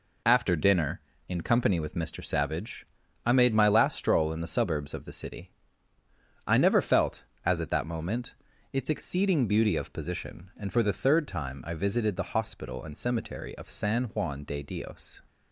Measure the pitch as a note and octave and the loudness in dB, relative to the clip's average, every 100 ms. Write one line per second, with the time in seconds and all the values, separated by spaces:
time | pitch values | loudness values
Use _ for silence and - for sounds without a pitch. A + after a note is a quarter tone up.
0 | _ _ A#2 B2 - E2+ G2 F#2 D2 E2 | _ _ 2 4 4 2 4 4 0 -4
1 | _ _ - F2 - B2 A#2 F2 D#2 E2+ | _ _ -6 -6 2 2 4 0 0 -2
2 | D#2+ - - D2+ C#2+ D#2+ A2 - - _ | -4 -4 -2 0 0 -2 -6 -12 -16 _
3 | _ _ A#2 B2+ B2 G#2+ G#2 G#2 C#3 - | _ _ 0 4 4 4 6 6 4 0
4 | - F2+ D#2 D#2+ E2+ - A#2 D2+ C#2+ D2+ | 2 2 2 -2 -2 0 0 -2 -4 -8
5 | C#2+ - C#2+ - F#2+ _ _ _ _ _ | -6 -6 -6 -8 -14 _ _ _ _ _
6 | _ _ _ _ - A#2+ E3+ G#3+ - A#2+ | _ _ _ _ 0 4 4 2 4 2
7 | D2+ - _ _ - F2 E2 D#2+ D2+ E2 | 2 -4 _ _ -2 0 0 -2 -2 -4
8 | E2 A#2+ B2 _ _ _ _ C3+ - D3+ | -2 -4 -6 _ _ _ _ -4 -2 0
9 | - F3+ G3 E3 G#2+ G#2 A2 D#2+ C#2+ - | 2 2 2 2 2 4 4 2 -2 -6
10 | D2+ F2 - - F#2+ - G2+ A#2+ G#2 - | -4 -6 -8 -12 -16 -8 -2 0 0 2
11 | C3+ D#3+ D3+ F2 C2+ C2+ D2+ D#2+ G2+ A2 | 2 2 0 -4 -4 -6 -6 -2 0 2
12 | G#2+ F#2 F2+ A2+ G#2+ - - B1+ D#2+ D2 | 0 -2 -2 -2 -4 -8 -6 -6 -6 -4
13 | B2 B2 - - - - - - G#2 A2+ | -2 -2 -4 -8 -8 -10 -4 -2 0 0
14 | B2 - E2+ C#2 C#2+ D2 C#2+ F2 - - | -2 -2 -2 -4 -4 -6 -4 -6 -6 -10
15 | - - _ _ _ | -14 -16 _ _ _